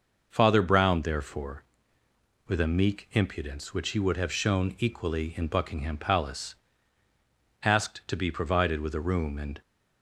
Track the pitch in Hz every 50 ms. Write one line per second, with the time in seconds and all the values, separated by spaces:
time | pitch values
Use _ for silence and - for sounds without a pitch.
0 | _ _ _ _ _ _ - - 113 110 107 107 98 85 95 95 95 95 90 82
1 | 76 80 78 76 71 - - - 71 69 71 - _ _ _ _ _ _ _ _
2 | _ _ _ _ _ _ _ _ _ - 98 82 82 80 82 90 98 104 101 -
3 | - _ - 110 95 - - - 73 71 71 73 - - - 92 82 - - 110
4 | 98 92 85 90 90 82 - - - 110 98 92 92 95 - - 120 117 - -
5 | - 85 80 80 80 80 82 - 82 78 - 92 87 - 82 80 73 82 78 76
6 | - - 98 87 76 69 69 - - - - _ _ _ _ _ _ _ _ _
7 | _ _ _ _ _ _ _ _ _ _ _ _ - 107 107 110 - - _ -
8 | _ - - 82 92 85 80 - 87 78 92 87 90 85 80 76 76 78 76 78
9 | 76 90 92 87 80 73 71 71 73 71 71 - _ _ _ _ _ _ _ _